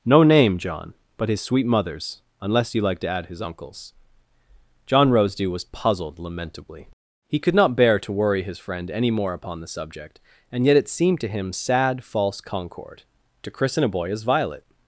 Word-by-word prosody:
"No 145 +7 +8
name, 145 - +7
John, 85 - -8 0.2
but 110 0 -3
his 105 -2 -1
sweet 130 0 +1
mother's; 115 -3 -2 0.2
unless 115 +4 0
you 115 - 0
like 95 -3 0
to - - -3
add 90 -2 -4
his 85 -2 -14
uncle's". 85 0 -12 0.9
John 135 0 +6
Rosedew 100 -4 +2
was 90 0 -7
puzzled 75 -2 -3
lamentably. 85 -1 -12 0.4
He 150 - -1
could 175 +4 0
not 195 -10 +5
bear 115 -5 +5
to 105 - -9
worry 100 -1 +1
his 90 -2 -10
friend 90 -2 -8
any 120 +3 0
more 100 -4 -2
upon 85 -1 -10
the 80 - -14
subject; 80 -1 -11 0.3
and 125 +1 -1
yet 145 +1 +7
it - - +2
seemed 175 0 +1
to 115 - -4
him 95 -3 -6
sad, 125 +5 0
false 100 -3 -2
concord, 90 -4 -10 0.4
to - - -10
christen 135 +3 -1
a 130 - +3
boy 90 -3 -4
as 105 +2 -5
"Violet". 125 +3 -1
105 Hz, 190 wpm, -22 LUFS, 90-125 Hz, 0.9 s, No